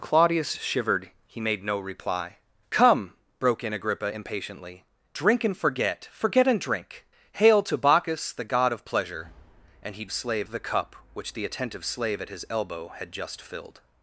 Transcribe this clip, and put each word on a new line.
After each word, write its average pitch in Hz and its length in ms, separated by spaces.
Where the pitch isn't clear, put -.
Claudius 165 540
shivered; 104 560
he - 120
made 107 240
no 104 160
reply." 90 580
Come!" 175 420
broke 123 240
in 113 80
Agrippa, 104 400
impatiently." 98 760
Drink 214 300
and 202 140
forget, 127 560
forget 247 340
and 233 140
drink! - 440
Hail 214 300
to 170 140
Bacchus, 156 540
the 117 140
god 123 260
of 113 140
pleasure!" 90 460
and 101 120
he 107 160
slave 110 380
the 107 160
cup - 360
which - 200
the 104 120
attentive 107 380
slave 110 380
at - 80
his 90 200
elbow 87 400
had - 220
just - 300
filled. - 400